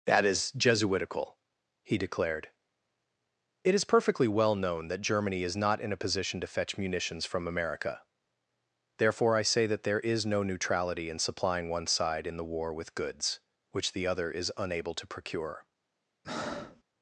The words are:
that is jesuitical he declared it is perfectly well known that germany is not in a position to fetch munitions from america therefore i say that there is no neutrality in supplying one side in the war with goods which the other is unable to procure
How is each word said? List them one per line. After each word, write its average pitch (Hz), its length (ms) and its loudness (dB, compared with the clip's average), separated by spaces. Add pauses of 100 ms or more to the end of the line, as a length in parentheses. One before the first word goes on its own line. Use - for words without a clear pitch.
that 104 200 6
is 95 280 2
jesuitical 101 840 0 (460)
he 107 160 0
declared 85 500 -2 (1120)
it 185 120 4
is 196 80 2
perfectly 214 440 4
well 107 280 6
known 87 320 -2
that 92 140 -4
germany 104 420 0
is 90 120 -2
not 104 240 2
in 104 140 -2
a 95 100 -4
position 95 380 -2
to 85 60 -4
fetch - 300 -4
munitions 90 500 -4
from 87 200 -4
america 85 540 -4 (960)
therefore 113 380 2
i 110 80 2
say 113 240 2
that 104 160 -2
there 104 160 2
is 113 260 0
no 104 160 2
neutrality 90 680 -2
in 80 100 -8
supplying 87 500 -2
one 85 160 -2
side 80 400 0
in 82 120 -4
the 85 80 -4
war 82 280 -4
with 80 220 -8
goods 73 460 -4 (300)
which - 220 -2
the 92 140 -4
other 90 240 0
is 87 260 -4
unable 85 380 -2
to - 100 -8
procure - 600 -8 (1300)